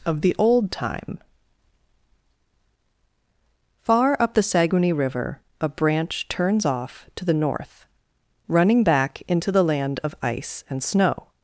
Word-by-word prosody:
Of 160 -3 -2
the 180 - +2
old 225 -2 +4
time. - - -6 2.6
Far 250 +5 +3
up 235 -1 +1
the 215 - +5
Saguenay 180 -2 +2
River 130 -4 -3 0.2
a 155 - +1
branch 155 +2 -1
turns 190 +4 0
off 130 -3 -4
to 180 - -9
the 165 - +2
north, 155 -3 -4 0.6
running 190 +8 +5
back 140 -7 +2
into 175 +2 0
the 190 -1 +5
land 140 -4 -1
of 150 0 -5
ice 120 +1 -5
and 135 -1 -5
snow. 195 +6 0
170 Hz, 130 wpm, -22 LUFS, 145-195 Hz, 2.6 s, the